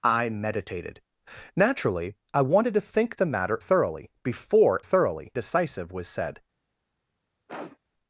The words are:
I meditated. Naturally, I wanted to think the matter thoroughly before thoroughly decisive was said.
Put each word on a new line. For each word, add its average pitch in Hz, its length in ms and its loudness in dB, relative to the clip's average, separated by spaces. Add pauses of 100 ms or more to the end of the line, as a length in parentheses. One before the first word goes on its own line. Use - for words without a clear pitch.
I 117 260 2
meditated. 104 680 -6 (560)
Naturally, 101 600 0 (180)
I 143 80 2
wanted 196 320 4
to 202 80 2
think - 360 -2
the 190 80 2
matter 107 380 -2
thoroughly 90 540 0 (100)
before 131 600 2
thoroughly 92 540 0
decisive 120 580 -4
was 92 160 -8
said. 80 360 -6 (1700)